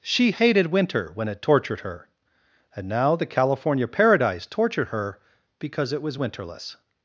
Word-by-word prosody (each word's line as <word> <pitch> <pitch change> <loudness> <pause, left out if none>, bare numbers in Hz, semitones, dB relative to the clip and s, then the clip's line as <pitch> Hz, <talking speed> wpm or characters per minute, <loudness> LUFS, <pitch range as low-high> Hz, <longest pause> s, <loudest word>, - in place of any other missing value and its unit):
She 250 - +3
hated 205 -3 +4
winter 190 +1 0
when 110 0 -5
it 105 0 -9
tortured - - +2
her, - - -12 0.7
and 95 -2 -10
now 135 +9 +2
the 165 -2 -3
California 130 -1 0
paradise 210 -1 +3
tortured 230 +1 -1
her 100 -2 -6 0.4
because 150 -3 -5
it 150 - -4
was 150 -3 -6
winterless. 130 -6 -8
150 Hz, 155 wpm, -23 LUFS, 120-195 Hz, 0.7 s, hated